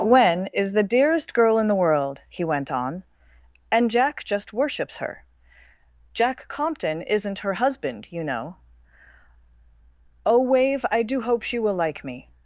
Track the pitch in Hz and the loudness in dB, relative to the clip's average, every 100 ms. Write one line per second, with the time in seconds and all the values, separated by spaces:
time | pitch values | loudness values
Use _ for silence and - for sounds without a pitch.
0 | 220 254 208 170 190 - 196 202 202 240 | 6 6 6 2 -2 -2 0 0 2 4
1 | 294 330 - - 226 220 214 196 170 151 | 4 2 0 2 4 4 2 2 2 2
2 | 139 139 _ - 165 143 135 131 127 175 | 0 -8 _ -6 -2 -2 -2 -4 -4 -8
3 | - _ _ - - _ _ 226 240 233 | -14 _ _ -20 -20 _ _ 0 2 2
4 | 277 - - 202 - 214 285 - - - | 0 -2 -6 -6 -4 -4 -2 -2 -6 -6
5 | - - - _ - - - _ _ _ | -8 -10 -20 _ -20 -20 -20 _ _ _
6 | - - 233 254 - - 302 311 165 156 | -12 -2 0 -2 -12 -4 -4 -2 -4 -4
7 | - 214 202 196 202 190 262 262 143 110 | -2 -2 -2 -6 -6 0 -2 0 -6 -8
8 | - 170 156 120 139 185 - - _ _ | -12 -8 -6 -6 -8 -14 -20 -20 _ _
9 | - - - - _ _ _ _ - _ | -20 -20 -20 -20 _ _ _ _ -20 _
10 | _ _ - 233 254 262 269 277 240 226 | _ _ 2 4 4 4 2 0 0 0
11 | 226 262 226 240 - 240 214 185 160 143 | 0 -2 0 -2 -2 -2 -2 0 -2 -4
12 | 135 123 - _ | -12 -14 -18 _